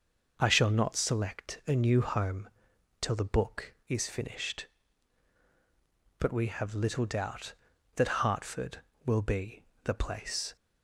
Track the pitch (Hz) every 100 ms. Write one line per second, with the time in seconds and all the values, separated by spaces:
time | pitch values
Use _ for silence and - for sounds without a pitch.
0 | _ _ _ _ 120 - 110 107 113 -
1 | - 113 98 - - - - 131 117 123
2 | 120 110 95 95 101 _ _ _ _ _
3 | - 107 101 110 104 - - _ _ 120
4 | - - 120 - - - - _ _ _
5 | _ _ _ _ _ _ _ _ _ _
6 | _ _ 135 120 110 - 107 107 110 -
7 | 110 107 95 - - - _ _ _ -
8 | 127 - 113 98 - - 127 - _ _
9 | 127 110 104 98 101 - _ _ - 104
10 | - 101 - - - - _ _